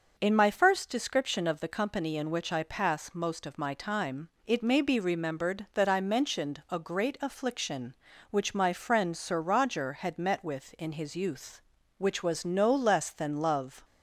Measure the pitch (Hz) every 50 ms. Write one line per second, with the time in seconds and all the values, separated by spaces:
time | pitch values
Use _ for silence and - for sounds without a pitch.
0 | _ _ _ _ - 208 214 214 208 208 - - 359 381 392 - - _ - 233
1 | - - - 170 - - - 196 175 165 151 151 - 165 - - 208 202 - -
2 | 160 160 156 151 151 156 165 170 170 - 180 160 156 _ - - 202 175 156 147
3 | - - - 175 170 170 160 - - 151 - - 151 143 139 - - 214 208 214
4 | 185 139 131 139 160 - _ _ _ - 226 233 214 233 254 294 302 277 262 233
5 | 185 180 175 170 165 160 160 160 170 175 196 202 208 _ _ 208 196 196 190 190
6 | 190 196 208 247 294 285 - 196 151 143 143 - _ _ 190 170 160 - 170 190
7 | 233 277 285 - - 262 - - - 247 240 - - - 151 131 123 120 131 _
8 | _ - - - - _ - 202 202 - - 202 190 180 175 - - - 240 220
9 | 190 170 165 - - - 180 165 160 170 196 247 269 247 - 165 139 131 143 -
10 | - 180 156 - 170 190 196 - - 165 143 131 - - - - 170 160 151 160
11 | 156 139 - 170 196 185 135 - - - - - _ _ _ _ _ _ _ _
12 | 190 196 - - - 175 165 - - 175 180 196 202 226 269 285 254 220 190 160
13 | - - - - 160 147 147 147 156 165 151 139 131 131 - - - _ _ _